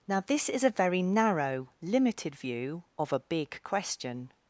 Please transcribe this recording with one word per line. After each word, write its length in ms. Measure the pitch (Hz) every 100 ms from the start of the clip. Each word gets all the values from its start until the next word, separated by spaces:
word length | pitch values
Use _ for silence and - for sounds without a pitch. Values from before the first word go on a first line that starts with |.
| -
Now, 120 | 196
this 300 | - 294 -
is 140 | 254
a 60 | 254
very 320 | 214 180 180
narrow, 680 | 180 208 220 170 139 131 131 _
limited 520 | 165 247 254 - 160
view 520 | 139 131 120 131 165 - -
of 140 | 151
a 80 | 135
big 420 | _ 165 147 -
question. 680 | - 196 180 - 127 123 127 _